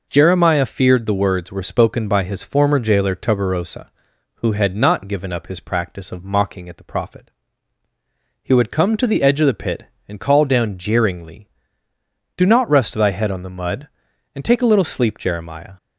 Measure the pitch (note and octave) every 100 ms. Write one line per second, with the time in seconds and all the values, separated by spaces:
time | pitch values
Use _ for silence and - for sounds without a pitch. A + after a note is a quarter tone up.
0 | _ C#3+ D#3+ F3+ E3+ D3+ C3 - B2+ B2+
1 | A2 G2 G2 F#2 F2+ G2 F#2 - A2+ B2
2 | G#2 G2+ F#2 G2 - C#3+ C#3+ C#3+ A2 G2+
3 | G2 F#2 - G2+ F#2+ F#2 E2+ - - _
4 | _ _ _ _ A#2 G#2 G2+ G2 C3+ -
5 | G2 G2 F#2 E2+ - F#2 - F2+ E2+ -
6 | - F2+ F#2+ G2+ G2+ - F2 F2 - F#2+
7 | F2 - _ _ _ _ _ _ _ _
8 | _ _ _ _ - B2+ A#2 - G3 A3
9 | A#3 G3+ C#3 C#3+ D3+ A#2 G2+ E2 - _
10 | - G#2 - C#3+ D3 B2+ A2+ F#2 F#2+ A#2
11 | A2 F2 E2 F2 G2+ _ _ _ _ _
12 | _ _ _ - F#3 A#3 A#3+ C#3+ A#2 G#2+
13 | G#2 F2+ G2 F#2+ F#2 F#2 F2 G#2+ C#3+ _
14 | _ _ _ C#3 C#3+ A#3+ A#3+ G#3 E3+ -
15 | A#2 - F#2+ E2+ E2 D#2+ F2+ F#2+ _